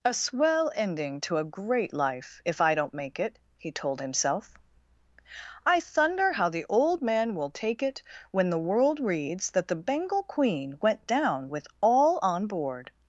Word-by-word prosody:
"A 245 0 +2
swell 305 +6 +2
ending 155 - -3
to 165 +2 -1
a 155 - +1
great 200 +10 -2
life, 135 -3 -3
if 170 -2 -2
I 160 -2 +6
don't 150 -1 -1
make 140 -2 -8
it," 225 - -3 0.2
he 160 - -8
told 140 -2 -4
himself. 135 -1 -1 1.1
"I 350 0 +5
thunder 340 +4 +2
how 175 - +2
the 165 -2 -5
old 305 - +3
man 225 -1 +1
will 145 -3 -4
take 225 - -3
it 270 0 -2 0.3
when 185 -1 +2
the 170 - 0
world 240 - +2
reads 175 - -2
that 185 -1 0
the 180 - -1
Bengal 330 - -2
Queen 155 - -1
went 215 0 +2
down 235 - 0
with 150 0 -7
all 275 +10 +6
on 185 +2 +1
board? 135 -10 -6
190 Hz, 175 wpm, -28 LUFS, -, 1.1 s, I